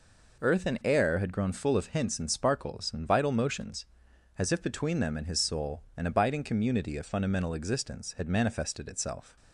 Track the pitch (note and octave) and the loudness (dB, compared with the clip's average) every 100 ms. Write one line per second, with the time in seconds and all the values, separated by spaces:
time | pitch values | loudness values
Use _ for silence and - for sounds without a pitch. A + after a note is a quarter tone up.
0 | _ - - - B2 F#3 D#3+ B2+ A2+ C#3+ | _ -20 -20 -2 2 2 2 0 2 4
1 | F2 F2 F#2+ F#2 F#2+ F2+ C#3 A#2 - D#3+ | 4 2 0 0 0 0 2 2 2 -2
2 | A#2+ - D#2+ - B2+ C#3 - - - D#2+ | -2 -2 -4 0 0 0 -4 -8 -8 -6
3 | D#2+ G#2+ C#3+ A#2+ C3+ - G#2+ - - - | 2 4 4 2 0 -2 -8 -12 -14 -20
4 | - - _ - F#2 E3+ - - D3+ E3+ | -20 -20 _ -4 0 0 -2 -2 -2 0
5 | E2+ D#2 D#2 D#2+ - D#2+ D2 D2+ - - | 0 -2 -4 -2 -2 -2 -2 -6 -12 -4
6 | F2 G#2 A2+ D3 - A2 A2+ A#2+ D#2+ C#2+ | 2 4 4 2 0 2 2 2 0 -6
7 | - G2+ F#2+ F#2+ F2 D#2+ E2+ C#3 - - | -2 0 2 2 0 -2 -2 -4 -4 -8
8 | - - D#2+ G2 A2+ - D2+ - D#2 - | -10 -6 0 2 2 0 -4 -6 -8 -6
9 | - - - - - | -6 -6 -12 -20 -20